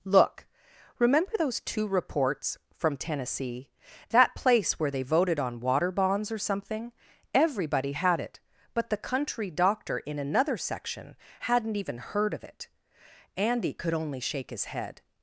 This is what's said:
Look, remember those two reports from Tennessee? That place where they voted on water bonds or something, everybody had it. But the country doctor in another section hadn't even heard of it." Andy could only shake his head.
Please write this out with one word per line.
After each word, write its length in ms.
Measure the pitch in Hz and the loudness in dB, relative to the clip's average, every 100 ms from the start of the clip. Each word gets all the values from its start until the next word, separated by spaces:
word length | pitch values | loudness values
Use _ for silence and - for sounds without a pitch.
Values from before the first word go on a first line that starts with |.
Look, 440 | 190 190 - - - _ _ - - _ | 8 6 6 2 -20 _ _ -20 -20 _
remember 340 | 240 277 392 453 | 4 4 2 0
those 220 | 294 - | 0 -2
two 280 | - - 214 | -6 -4 0
reports 680 | 190 - 147 135 143 - - _ | 0 0 0 0 -2 -8 -10 _
from 240 | _ 156 139 | _ -2 -2
Tennessee? 720 | - 147 123 - 127 120 135 _ - - - | -4 -4 -4 -4 -6 -6 -12 _ -20 -20 0
That 260 | 226 254 | 4 4
place 440 | - 262 240 180 - | 2 4 4 2 -2
where 120 | 147 | -2
they 120 | 135 | -2
voted 360 | 127 156 185 151 | 2 2 4 0
on 200 | 127 120 | -2 -2
water 320 | 123 135 180 | 0 2 2
bonds 400 | 185 190 202 208 | 0 0 0 -2
or 60 | 220 | -6
something, 540 | - 196 - 214 233 _ _ _ _ | -2 -4 -4 -8 -8 _ _ _ _
everybody 580 | 254 320 240 156 147 135 | 2 2 0 0 0 0
had 280 | 143 180 160 | 0 2 2
it. 200 | 110 - _ _ _ | -2 -12 _ _ _
But 160 | - 226 | -4 -2
the 80 | 202 | -4
country 540 | - 262 294 - 202 | -2 -4 -2 -4 -6
doctor 480 | 151 180 214 - 127 | 2 2 2 -4 -4
in 180 | - 147 | -4 -4
another 400 | 139 190 285 220 | 0 0 0 -2
section 580 | - 95 - - 98 - - - | -4 -6 -6 -10 -12 -18 -20 -12
hadn't 360 | - 240 220 208 | -2 0 0 -4
even 220 | 175 120 | -4 -8
heard 360 | - 202 208 | -4 -2 -2
of 100 | 165 | -4
it." 240 | - _ - _ _ _ - - _ | -10 _ -20 _ _ _ -20 -20 _
Andy 380 | - 220 240 175 | -4 -2 0 -2
could 220 | - 131 | -4 -4
only 260 | 127 156 135 | -2 -4 -6
shake 300 | - 143 127 | -6 -6 -6
his 140 | 113 | -8
head. 360 | - 131 104 - _ _ | -6 -6 -6 -10 _ _